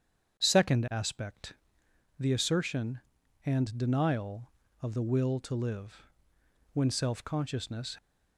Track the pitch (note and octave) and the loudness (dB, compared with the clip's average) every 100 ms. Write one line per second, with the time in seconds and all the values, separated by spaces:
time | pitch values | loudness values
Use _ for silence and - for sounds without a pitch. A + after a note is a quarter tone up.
0 | _ _ _ _ - F#3+ F#3 B2 A#2+ A2+ | _ _ _ _ 4 4 6 2 2 -4
1 | G#2 - G#2 _ - - _ _ _ _ | -4 -6 -10 _ -20 -20 _ _ _ _
2 | _ - C3+ B2+ - E3 - C3+ A2+ B2 | _ -4 0 2 2 0 0 -2 -4 -6
3 | _ _ _ _ D3 C3+ A#2+ A#2 B2 C3 | _ _ _ _ 0 2 0 0 2 2
4 | D#3+ A#2+ G2+ G#2 A#2+ _ _ _ A#2+ A2+ | 2 0 -4 -10 -14 _ _ _ -4 -2
5 | A2+ C3 C3 C3 - A#2+ A#2+ G#2 G2+ - | 2 2 2 0 -2 -2 -2 -4 -10 -18
6 | - _ _ _ _ _ _ C#3+ C3 - | -20 _ _ _ _ _ _ 0 2 2
7 | C3 A#2 - D3+ C#3 B2+ - A2 B2+ - | -2 -2 -4 -4 -2 -4 -6 -8 -8 -12
8 | _ _ _ | _ _ _